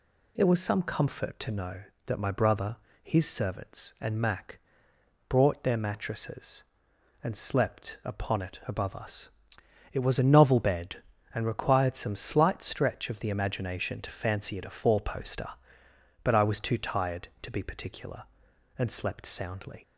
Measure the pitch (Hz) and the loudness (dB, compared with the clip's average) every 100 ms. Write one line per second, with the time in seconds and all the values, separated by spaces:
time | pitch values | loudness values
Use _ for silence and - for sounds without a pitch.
0 | _ _ _ - 190 180 - - - - | _ _ _ 2 4 4 4 0 0 0
1 | 143 - - - - 101 90 92 98 _ | 0 0 -8 -6 -6 -4 -6 -10 -16 _
2 | - 107 101 95 110 98 101 113 _ _ | -6 -4 -2 2 4 4 -2 -8 _ _
3 | - 165 156 - 101 98 - - - _ | 0 2 4 2 -2 -6 -10 -6 -6 _
4 | 117 110 113 98 - - _ _ _ _ | -6 -2 -2 -2 -10 -20 _ _ _ _
5 | _ _ _ 131 139 - 127 117 107 101 | _ _ _ 4 4 2 -2 0 -2 -4
6 | - 104 - - - - _ _ _ _ | -8 -6 -6 -8 -10 -10 _ _ _ _
7 | _ _ 117 107 - 135 101 - - - | _ _ -6 -2 2 2 2 -2 -14 -10
8 | - - - 107 92 - - 107 98 - | -10 -8 -2 -2 -2 -8 -8 -4 -4 -6
9 | - - - _ _ - _ _ - 139 | -12 -12 -14 _ _ -20 _ _ -8 -2
10 | 127 131 131 147 139 123 104 87 87 - | 2 4 8 10 10 8 4 -2 -6 -14
11 | - _ _ 120 113 110 - 131 131 - | -18 _ _ -4 -4 -2 2 4 4 0
12 | 107 101 - 147 165 - - - 135 - | -6 -4 -2 2 2 0 -6 0 -2 -2
13 | - 110 110 101 101 - 95 90 - 107 | -8 -6 -4 -2 -2 -2 -6 -4 -6 -8
14 | - - 117 104 - 98 - - 123 104 | -10 -4 -2 0 -2 -4 -10 -2 2 2
15 | - - - - - - _ - _ _ | 0 -4 -2 -2 -4 -12 _ -20 _ _
16 | _ _ - 113 104 104 - 117 - 101 | _ _ 2 4 4 0 -2 -2 -2 -2
17 | 90 87 - _ - 104 - - 92 - | -2 -6 -12 _ -10 -8 -8 -8 -8 -8
18 | 95 117 - _ _ _ _ - 123 - | -14 -14 -16 _ _ _ _ -6 -2 -2
19 | 101 - - - 90 92 - - _ | -2 -6 -4 -4 -4 -10 -14 -18 _